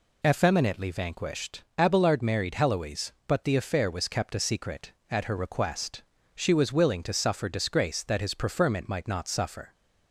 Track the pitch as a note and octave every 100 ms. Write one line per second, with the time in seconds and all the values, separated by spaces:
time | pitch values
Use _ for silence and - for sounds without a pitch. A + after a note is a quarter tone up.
0 | _ _ D3+ C#3 F3 F#3+ A#2+ F#2+ F#2+ F2+
1 | F2 - E2 - - - _ - F3 F#3+
2 | F3 D3 A#2 A2 F2+ - C#3+ F#2+ D2+ C#2+
3 | - _ - C#3+ - C3+ - D#3+ G2+ F2+
4 | - - - G#2 - A2 - D2 - _
5 | _ G#2+ - G2 F2+ - A2+ - - -
6 | _ _ _ - - E3 C3+ C#3 E3 F2+
7 | E2+ G2+ A#2 - G2 F#2+ - E3 F2 -
8 | - G#2 G#2 - A2+ - E3+ F#2+ - F#2
9 | G2 F#2 - - F#2 - - _ _ _
10 | _